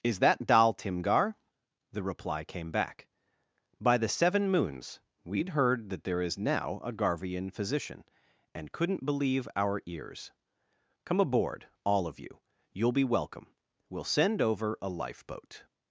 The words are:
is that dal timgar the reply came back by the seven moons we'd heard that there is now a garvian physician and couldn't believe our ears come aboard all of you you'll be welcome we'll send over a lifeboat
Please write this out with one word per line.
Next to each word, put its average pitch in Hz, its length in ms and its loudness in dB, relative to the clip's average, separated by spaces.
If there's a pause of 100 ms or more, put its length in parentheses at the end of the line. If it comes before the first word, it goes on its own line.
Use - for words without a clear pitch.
is 110 160 0
that 127 260 4
dal 113 280 8
timgar 104 640 0 (560)
the 104 100 -4
reply 85 420 -4
came 82 280 -8
back - 360 -4 (720)
by 120 180 4
the 110 100 2
seven 190 420 2
moons 87 500 -2 (240)
we'd 101 260 -2
heard 123 400 0
that 92 140 -6
there 90 180 0
is 87 160 -2
now 98 460 -2
a 120 80 -6
garvian 92 640 -2
physician 107 520 -6 (500)
and - 160 -10
couldn't 175 340 -2
believe 135 500 0
our 101 300 0
ears 76 460 -10 (760)
come 190 140 0
aboard 113 480 0 (160)
all 98 240 2
of 76 100 -8
you - 240 -16 (320)
you'll 113 180 2
be 135 120 2
welcome 98 440 -2 (420)
we'll 147 140 -6
send 185 380 2
over 110 400 0
a 98 80 -4
lifeboat - 760 -10 (240)